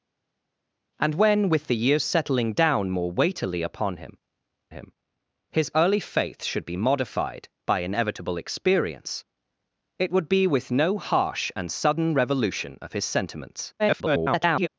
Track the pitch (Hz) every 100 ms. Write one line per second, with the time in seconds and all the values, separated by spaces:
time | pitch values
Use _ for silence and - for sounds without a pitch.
0 | _ _ _ _ _ _ _ _ _ _
1 | 156 151 214 208 196 156 - 117 120 151
2 | - 170 151 131 113 110 160 127 95 92
3 | 87 92 165 - 101 85 82 - 101 87
4 | 76 - _ _ _ _ _ 78 - _
5 | _ _ _ _ _ 160 151 156 175 208
6 | - 156 90 - - 104 82 87 117 135
7 | 123 92 71 60 - _ - 98 90 104
8 | 107 101 90 87 - - 185 185 95 67
9 | - - _ _ _ _ _ _ _ _
10 | 185 185 156 190 190 135 - 123 165 202
11 | - 156 87 - - - 90 - 151 151
12 | 165 143 123 139 107 - 69 67 85 101
13 | - 120 92 82 65 - - _ 214 -
14 | - 143 80 143 170 143 160